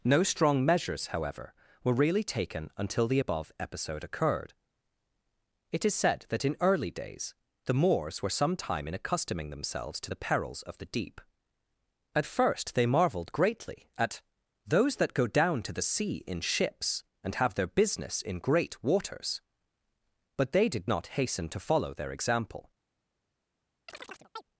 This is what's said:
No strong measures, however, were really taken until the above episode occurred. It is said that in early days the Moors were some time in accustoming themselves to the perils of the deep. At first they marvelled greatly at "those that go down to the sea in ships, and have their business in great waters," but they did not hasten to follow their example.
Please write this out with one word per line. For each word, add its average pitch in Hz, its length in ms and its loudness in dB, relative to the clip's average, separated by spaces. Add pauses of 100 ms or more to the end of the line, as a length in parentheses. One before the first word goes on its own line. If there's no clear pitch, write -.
No 143 200 4
strong 143 420 2
measures, 151 420 0
however, 73 460 -4 (300)
were 123 100 4
really 160 300 4
taken 82 540 -4
until 107 300 0
the 131 120 2
above 82 420 -2
episode - 440 -6
occurred. 110 500 -2 (1200)
It 165 140 -2
is 208 100 2
said - 340 0
that - 160 -2
in 139 160 2
early 175 300 2
days - 440 -10 (320)
the 127 80 0
Moors 127 480 2
were 98 80 0
some 160 260 0
time 76 300 -2
in 80 80 -4
accustoming 82 560 -2
themselves 71 500 -6
to - 100 -10
the 98 80 -4
perils 80 480 -2
of - 140 -12
the - 80 -10
deep. - 360 -6 (920)
At 151 120 0
first - 500 0
they 120 100 4
marvelled 127 460 2
greatly - 560 -2 (100)
at - 240 0 (460)
"those 214 300 4
that - 160 0
go 123 140 2
down 147 360 2
to - 100 -8
the - 80 -4
sea 165 460 -2
in 87 140 -2
ships, - 640 -2 (180)
and 95 120 -2
have 127 200 0
their 92 120 2
business 143 540 0
in 90 180 -4
great 143 440 0
waters," - 560 -2 (960)
but 135 160 0
they 208 160 4
did 117 220 -2
not 92 260 -2
hasten 107 320 -2
to - 120 -8
follow 101 340 0
their 69 180 -6
example. 113 580 -2 (1900)